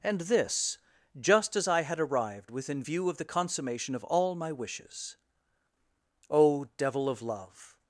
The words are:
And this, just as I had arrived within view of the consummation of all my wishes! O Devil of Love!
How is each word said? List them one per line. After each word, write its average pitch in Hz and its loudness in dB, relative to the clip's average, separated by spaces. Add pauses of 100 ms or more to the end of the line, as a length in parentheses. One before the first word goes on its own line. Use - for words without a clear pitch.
And 196 0
this, 175 0 (420)
just 202 4
as 185 0
I 170 4
had 160 -4
arrived 113 -2
within 131 -6
view 170 -2
of 165 -2
the 160 -6
consummation 135 -4
of 120 -6
all 180 2
my 165 -4
wishes! - -10 (1120)
O 147 6 (100)
Devil 135 0
of 113 -4
Love! 104 -10 (120)